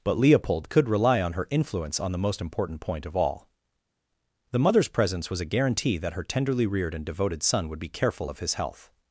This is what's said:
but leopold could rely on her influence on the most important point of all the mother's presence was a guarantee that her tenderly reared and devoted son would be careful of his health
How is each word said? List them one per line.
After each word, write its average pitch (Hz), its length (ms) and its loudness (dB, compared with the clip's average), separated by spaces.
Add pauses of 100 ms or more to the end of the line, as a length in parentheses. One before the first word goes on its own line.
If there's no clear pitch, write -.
but 95 140 0
leopold 110 520 4
could 147 200 4
rely 110 320 4
on 87 120 -2
her 90 180 -4
influence 95 480 -2
on 90 120 -2
the 90 60 -4
most 101 240 -2
important 85 400 -4
point 78 240 -6
of 82 100 -10
all 71 320 0 (1040)
the 123 60 0
mother's 185 300 4
presence 92 420 0
was 90 120 -4
a 87 60 -4
guarantee 123 520 0
that 80 160 -4
her 90 100 -6
tenderly 131 420 0
reared 92 280 -2
and 78 100 -6
devoted 82 380 -2
son 92 260 0
would 78 100 -8
be 82 100 -8
careful - 420 -2
of 71 120 -10
his - 140 -4
health - 380 -8 (180)